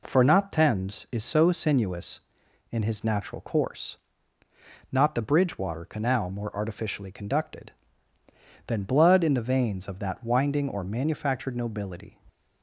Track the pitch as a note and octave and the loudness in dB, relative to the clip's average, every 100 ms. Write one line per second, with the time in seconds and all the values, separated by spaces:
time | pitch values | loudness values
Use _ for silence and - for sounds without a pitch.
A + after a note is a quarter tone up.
0 | - C3 B2+ F3+ G3+ - D#3 G2 F#2+ - | 2 4 6 4 2 2 2 2 -4 -8
1 | - A#2 - D3+ E3 E3+ D#3+ C#3 G2+ F2 | -6 -6 0 2 4 2 2 2 0 -4
2 | - - _ _ _ _ _ A#2 G#2+ G#2+ | -8 -10 _ _ _ _ _ -2 -2 0
3 | A2+ G#2 - F#2 - D#3 C3+ - - - | 0 -2 -4 -10 -2 -2 -2 -6 -12 -12
4 | _ _ _ _ _ _ - - - C3 | _ _ _ _ _ _ -20 -20 -4 2
5 | D3 - A2 D3+ F#3 - F#2 D#2+ E2+ G#2+ | 2 0 2 2 2 -2 -6 -6 -8 -4
6 | A2+ B2+ F#2 G2 G#2+ G#2 G#2+ - G#2+ - | 0 0 -2 -4 -6 -4 -4 -4 -6 -6
7 | G2 - G2+ C#3 - - - _ _ _ | -10 -10 -2 -2 -4 -14 -16 _ _ _
8 | _ _ _ _ - - - A2 G2 C#3 | _ _ _ _ -20 -20 -4 -2 2 6
9 | E3+ F#3 E3 C3 A2+ C3 A#2+ F#2+ F#2+ F#2+ | 6 6 4 0 2 2 2 -2 -6 -4
10 | G2 - A#2 B2 C#3+ C#3+ C#3+ G2+ F2+ A2+ | -4 -4 0 2 2 0 -2 -4 -4 -2
11 | D3 D3+ C#3+ C3 - A#2+ A#2+ G#2+ G2 F2 | -2 -2 -2 -2 -4 -4 -4 -4 -6 -8
12 | F2 _ - _ _ _ | -14 _ -20 _ _ _